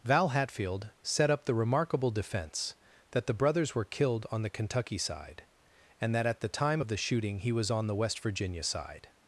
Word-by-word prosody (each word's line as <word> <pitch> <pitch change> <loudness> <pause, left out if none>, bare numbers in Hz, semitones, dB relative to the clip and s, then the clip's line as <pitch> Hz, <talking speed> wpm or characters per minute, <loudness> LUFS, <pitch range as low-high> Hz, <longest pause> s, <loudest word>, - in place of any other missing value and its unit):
Val 140 +9 +6
Hatfield 105 -7 -1
set 150 -1 +4
up 145 0 +2
the 135 - +2
remarkable 130 +4 +2
defense 105 -6 -3 0.4
that - - 0
the - - +1
brothers 150 +4 +3
were 115 -3 0
killed 115 +1 0
on 110 - -2
the 110 - -2
Kentucky 115 +2 -3
side, - - -5 0.5
and 115 +1 0
that 115 0 +2
at 115 -1 +1
the 110 - -3
time 150 +5 +2
of 115 - -1
the 105 -3 -1
shooting 105 -4 0
he 120 +5 -1
was 115 -3 +1
on 110 -1 +1
the 105 - -1
West 110 0 0
Virginia 95 -6 -3
side. - - -4
115 Hz, 200 wpm, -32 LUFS, 105-135 Hz, 0.5 s, Val